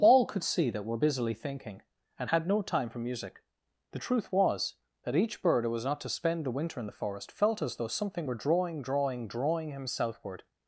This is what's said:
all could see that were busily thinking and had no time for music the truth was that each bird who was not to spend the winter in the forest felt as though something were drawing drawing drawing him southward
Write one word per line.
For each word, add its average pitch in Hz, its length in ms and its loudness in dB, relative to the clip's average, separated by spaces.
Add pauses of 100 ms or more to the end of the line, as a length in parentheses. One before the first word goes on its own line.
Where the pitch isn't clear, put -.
all 240 240 10
could - 180 -4
see 139 280 2
that 104 120 -4
were 113 140 -4
busily 127 380 2
thinking 131 480 -10 (340)
and 123 140 -4
had 165 180 2
no 202 140 2
time 135 280 -2
for 120 100 -8
music 120 440 -6 (480)
the - 80 -8
truth - 320 -2
was 165 440 0 (280)
that 127 140 0
each 220 260 0
bird 131 220 4
who 117 60 2
was 117 120 -2
not 143 180 -2
to - 80 -6
spend 165 360 -2
the 131 60 0
winter 143 280 -4
in 110 80 -6
the 104 60 -6
forest 101 400 -6
felt 214 320 0
as 131 140 -4
though 117 100 -2
something 175 420 -4
were 127 80 -2
drawing 165 480 0
drawing 131 460 -2
drawing 151 420 -2
him 135 160 -8
southward 113 560 -4 (260)